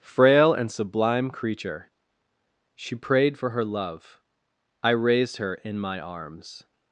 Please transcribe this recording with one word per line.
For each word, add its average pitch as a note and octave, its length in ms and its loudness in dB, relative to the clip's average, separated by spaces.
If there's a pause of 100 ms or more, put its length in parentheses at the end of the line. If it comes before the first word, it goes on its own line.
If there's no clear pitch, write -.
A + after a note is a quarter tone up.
Frail C#3+ 500 6
and A#2+ 200 -2
sublime A2+ 600 -2
creature; G#2 600 -8 (840)
she - 220 -12
prayed C#3 420 0
for B2+ 140 -6
her A2+ 160 -4
love. G2 560 -8 (640)
I A#2 80 2
raised A#2+ 460 0
her F#2+ 180 -6
in G#2 240 -8
my F#2+ 200 -6
arms. E2 680 -14 (260)